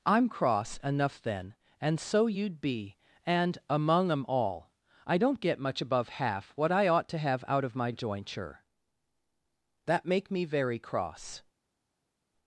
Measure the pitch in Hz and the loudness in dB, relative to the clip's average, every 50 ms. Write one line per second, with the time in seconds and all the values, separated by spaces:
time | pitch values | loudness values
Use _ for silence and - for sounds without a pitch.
0 | _ 165 202 233 254 220 - - 170 131 110 101 110 - - - - 139 143 143 | _ 6 6 6 6 4 2 0 2 4 4 2 0 -4 -10 -6 -2 -2 2 2
1 | 143 139 - - - 117 104 95 90 95 110 _ _ _ _ _ - 151 165 156 | 0 0 -2 -4 -4 -4 -4 -4 -6 -10 -14 _ _ _ _ _ -2 -2 -2 -2
2 | - - - 208 226 233 202 196 208 214 170 143 - 143 127 113 101 101 - _ | -2 0 2 2 4 2 0 -2 -4 -4 -6 -2 -2 -2 -2 -2 -6 -10 -14 _
3 | _ _ _ _ _ 170 175 175 175 180 175 - _ - 143 151 151 156 165 175 | _ _ _ _ _ 0 2 2 2 0 0 -4 _ -2 0 2 4 4 4 4
4 | 185 180 156 139 127 - 131 131 113 98 90 82 - _ _ _ _ _ _ _ | 4 2 0 0 -2 -2 0 0 0 0 -4 -6 -14 _ _ _ _ _ _ _
5 | _ - 165 175 220 269 285 - - 170 147 - 135 135 131 - 160 120 131 127 | _ 0 2 2 2 2 0 0 0 -2 -2 0 -4 -4 -4 -4 -2 0 0 0
6 | 117 - - - 143 117 101 98 - - - - 151 160 180 196 208 180 165 170 | 0 -2 -4 -2 -2 -2 -2 -2 -6 -10 -4 -2 0 2 2 2 4 4 4 2
7 | - - - 160 151 143 131 127 - - 139 139 135 127 110 131 120 123 117 - | 2 -2 -6 -2 0 0 0 0 0 0 0 0 0 -2 -4 -2 -4 -4 -4 -4
8 | 127 110 101 101 101 - - - 92 76 69 - _ _ _ _ _ _ _ _ | -4 -4 -4 -4 -6 -10 -8 -8 -8 -10 -12 -16 _ _ _ _ _ _ _ _
9 | _ _ _ _ _ _ _ _ _ _ _ _ _ _ _ _ _ - 165 160 | _ _ _ _ _ _ _ _ _ _ _ _ _ _ _ _ _ 0 0 0
10 | - 170 185 202 196 - 196 180 180 151 151 143 131 123 117 113 - - - 110 | 0 0 -2 -2 0 -2 -2 -2 -2 0 0 0 0 0 -2 -4 -6 -4 -4 -4
11 | 90 82 - - - - - - _ _ _ _ _ _ _ _ _ _ _ _ | -4 -4 -8 -14 -16 -16 -16 -16 _ _ _ _ _ _ _ _ _ _ _ _
12 | _ _ _ _ _ _ _ _ _ | _ _ _ _ _ _ _ _ _